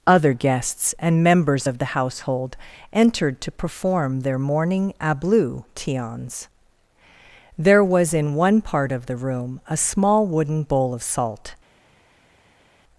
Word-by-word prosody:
Other 175 Hz, -6 st, +6 dB
guests 130 Hz, -1 st, 0 dB
and 165 Hz, 0 st, +2 dB
members 155 Hz, -6 st, +4 dB
of 130 Hz, -3 st, -3 dB
the 140 Hz, -, -3 dB
household 130 Hz, -1 st, -4 dB, 0.4 s
entered 200 Hz, -, +2 dB
to -, -, -7 dB
perform 170 Hz, -7 st, -3 dB
their 135 Hz, -1 st, -2 dB
morning 165 Hz, +8 st, -1 dB
ablu 165 Hz, +8 st, 0 dB
tions. 115 Hz, -, -7 dB, 1.1 s
There 200 Hz, +5 st, +7 dB
was 180 Hz, -3 st, +2 dB
in 150 Hz, -2 st, 0 dB
one 190 Hz, +7 st, +4 dB
part 140 Hz, -8 st, -2 dB
of 125 Hz, -1 st, -7 dB
the 125 Hz, -, -6 dB
room 125 Hz, 0 st, -6 dB
a 160 Hz, -, -4 dB
small 205 Hz, +5 st, +3 dB
wooden 155 Hz, -2 st, -1 dB
bowl 135 Hz, -3 st, -1 dB
of 120 Hz, -2 st, -9 dB
salt. 115 Hz, -4 st, -4 dB
150 Hz, 130 wpm, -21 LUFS, 130-175 Hz, 1.1 s, There